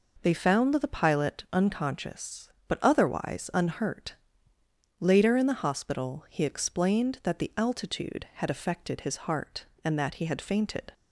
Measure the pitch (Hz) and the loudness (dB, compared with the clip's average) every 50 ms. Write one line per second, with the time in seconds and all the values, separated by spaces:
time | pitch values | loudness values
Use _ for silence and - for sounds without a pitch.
0 | _ _ _ - - 180 165 - - 180 190 220 254 269 285 294 - 285 - - | _ _ _ -2 0 0 0 4 4 4 4 6 4 4 2 0 0 -4 -2 2
1 | - 160 151 147 147 143 - - - _ - 185 190 202 - - 156 139 131 - | 2 4 4 4 0 -2 -4 -8 -12 _ 0 2 2 2 0 -2 -4 -4 -4 -6
2 | - - - - - - - - - _ _ _ _ _ 156 - - 254 302 294 | -10 -12 -12 -12 -14 -14 -14 -16 -18 _ _ _ _ _ -4 2 4 4 6 6
3 | 202 135 - - - - - - - - - 180 175 170 - - 220 190 - - | 4 2 0 -4 -6 -6 -8 -10 -10 -2 0 0 0 0 -2 -2 -4 -4 -4 -6
4 | _ - - _ _ _ _ _ _ _ _ _ _ _ _ _ _ _ _ _ | _ -16 -16 _ _ _ _ _ _ _ _ _ _ _ _ _ _ _ _ _
5 | 165 180 190 202 202 226 240 254 262 269 254 - - 147 139 - - - 156 - | 4 6 6 8 8 6 4 4 2 2 0 0 -2 -2 -2 -2 -6 -4 -4 -4
6 | 131 127 131 151 - - - - 160 135 - - - - _ 180 175 190 202 226 | -4 -6 -6 -10 -14 -10 -4 -2 -2 -2 -2 -4 -6 -4 _ 0 2 2 2 2
7 | 240 254 262 - - 180 170 - 156 - _ - 220 240 247 - - - - - | 0 -2 -4 -4 -4 -4 -2 -2 -4 -4 _ -2 -2 -2 -2 -4 -6 -8 -6 -8
8 | - - - - - - _ - - 151 143 - - 185 175 - _ - 127 - | -8 -8 -8 -10 -12 -12 _ -6 -4 -4 -4 -4 -4 -4 -4 -4 _ -8 -8 -4
9 | - 143 - - - - 160 143 - _ _ - - _ _ _ _ 160 156 151 | -4 -6 -6 -4 -4 -4 -4 -4 -4 _ _ -16 -16 _ _ _ _ -2 0 0
10 | 143 139 - - 170 160 143 - - - 196 214 214 - - - - - - _ | 0 -2 -4 -6 -4 -4 -4 -6 -4 -2 -2 -2 -2 -2 -4 -10 -10 -10 -20 _
11 | _ _ | _ _